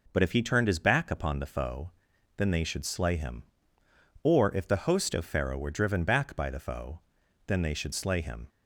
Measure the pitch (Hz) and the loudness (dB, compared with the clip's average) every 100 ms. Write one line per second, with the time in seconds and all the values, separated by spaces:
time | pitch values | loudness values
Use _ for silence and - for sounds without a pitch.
0 | _ 95 90 123 117 123 113 85 101 139 | _ 2 4 2 2 2 4 4 4 2
1 | 165 - 78 71 69 - 64 64 85 _ | 0 -4 -2 -4 -4 -4 -4 -6 -10 _
2 | _ _ _ - 101 85 80 76 - - | _ _ _ -2 2 2 0 -4 -6 -2
3 | 87 85 69 60 - _ _ _ _ _ | 0 0 -4 -10 -16 _ _ _ _ _
4 | _ - 147 165 107 98 - 98 - 190 | _ 0 4 6 4 2 0 0 2 0
5 | - 90 - 78 67 67 71 80 104 95 | 0 -4 -2 -2 -2 -4 -6 -2 0 0
6 | 85 127 139 - 69 65 - 60 60 85 | 2 0 -2 -6 -6 -6 -8 -10 -10 -14
7 | _ _ _ _ - 95 80 73 - - | _ _ _ _ -2 0 0 -2 -4 -4
8 | 95 90 71 58 57 _ | 0 -2 -2 -10 -12 _